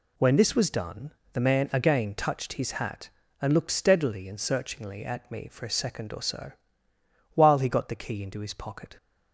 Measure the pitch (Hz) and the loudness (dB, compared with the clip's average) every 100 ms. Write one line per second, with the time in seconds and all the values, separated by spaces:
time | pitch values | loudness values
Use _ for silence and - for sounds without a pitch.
0 | _ _ 127 143 214 247 202 - 87 95 | _ _ 4 6 4 4 0 -2 -6 -10
1 | 143 _ _ 131 127 135 139 131 156 139 | -14 _ _ -2 2 2 0 2 2 2
2 | 104 104 - - - - 127 - 117 - | -2 -4 -6 -6 -8 -6 -6 -4 -8 -8
3 | - _ _ _ 139 156 - - - 190 | -16 _ _ _ 2 2 2 2 4 4
4 | 143 101 95 104 - 135 131 - 104 98 | 2 -4 -10 -8 -2 -2 -4 -10 -10 -10
5 | 123 120 _ 113 - - 113 - 127 - | -8 -8 _ -12 -12 -12 -6 -4 -4 -8
6 | 107 - - - 139 - _ _ _ _ | -10 -8 -8 -8 -12 -16 _ _ _ _
7 | _ _ _ - 156 143 131 127 - - | _ _ _ 6 8 8 2 0 -2 -10
8 | - 104 98 104 104 - - - - - | -6 -6 -6 -8 -10 -10 -12 -12 -16 -20
9 | _ _ _ | _ _ _